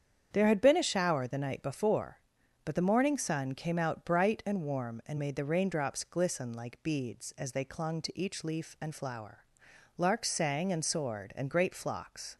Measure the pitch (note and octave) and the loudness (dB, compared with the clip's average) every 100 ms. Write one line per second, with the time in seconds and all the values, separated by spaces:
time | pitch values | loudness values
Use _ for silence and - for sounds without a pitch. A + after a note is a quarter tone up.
0 | _ _ _ G3+ G#3+ A3 C4+ E4+ - G3 | _ _ _ 4 6 8 8 6 2 2
1 | F3+ D3+ B2+ C#3 C#3 - C#3 - G#3+ D#3+ | 2 2 0 -2 -2 -4 -6 0 2 2
2 | C#2+ - _ _ _ _ - D#3 F#3 A3+ | 0 -12 _ _ _ _ -4 0 4 4
3 | C#4+ C#4 - D3+ C3 C3 E3+ E3+ E3 - | 4 0 -2 -2 -2 -4 -2 0 0 -4
4 | - F3 F#3+ - - G3+ D3 C3+ A#2+ A2+ | 0 2 4 0 -2 -2 -2 -2 -4 -8
5 | - D3+ C#3+ C#3 C#3+ E3+ F#3+ E3 C3+ - | -6 -4 -2 -4 0 0 2 0 -2 -6
6 | - E3+ F3+ - B2 A#2 A#2+ - D#3+ D3 | -6 0 0 0 -6 -6 -10 -8 -4 -2
7 | B2 G#2+ - - C#3 C3+ C3+ - D#3+ E3 | -4 -8 -14 -8 -4 -4 -6 -4 -4 -4
8 | - - F#3+ - D#3+ D#3+ - - D#3 - | -6 -6 -6 -4 -4 -4 -6 -10 -10 -6
9 | C3+ A#2 G#2 - _ _ - - - - | -6 -6 -10 -16 _ _ -20 -20 -18 0
10 | F3 A3+ - - D3+ C#3+ F#3+ E3 D3 E3+ | 2 2 0 0 0 2 0 0 0 -2
11 | C3+ G#2+ G2 - C3+ E3 F3+ - - G2+ | -2 -4 -8 -6 0 2 2 0 -6 -6
12 | - - - | -8 -12 -12